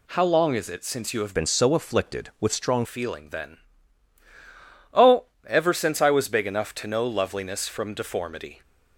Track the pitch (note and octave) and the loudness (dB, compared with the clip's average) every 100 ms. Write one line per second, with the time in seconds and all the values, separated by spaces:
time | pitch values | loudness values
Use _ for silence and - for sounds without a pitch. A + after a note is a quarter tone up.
0 | _ - F3+ E3 E3 A#2+ F#2 F2 - B2+ | _ 0 4 4 4 0 -4 -10 -8 -8
1 | G#2+ A#2 G#2 F#2+ D#2+ - B2 D#3+ - A2 | -6 -4 -2 -2 0 2 2 2 0 -2
2 | - B1 - _ G#2+ - - B2 A#2 A#2+ | 0 -8 -10 _ -2 -2 0 0 -2 -6
3 | A#2+ D#2+ D2+ D#2+ D2 E2 _ _ _ _ | -8 -8 -10 -10 -10 -16 _ _ _ _
4 | _ _ _ - - - - - _ - | _ _ _ -20 -20 -20 -20 -20 _ 6
5 | B3+ B3+ - _ - C3+ E3 E3+ D#3+ D3+ | 8 6 0 _ 0 2 2 0 -2 2
6 | D3 C#3+ A2+ A2 G2+ G2+ G#2 - G#2+ A2 | 4 4 2 -2 0 -4 -4 -8 -6 -2
7 | B2 G#2 F#2+ G2 F#2+ G2 - - G#2+ G#2 | -2 -2 -2 -4 -6 -8 -8 -6 -8 -8
8 | A2 G#2 E2+ D#2 D2 - _ _ _ | -6 -6 -6 -10 -14 -18 _ _ _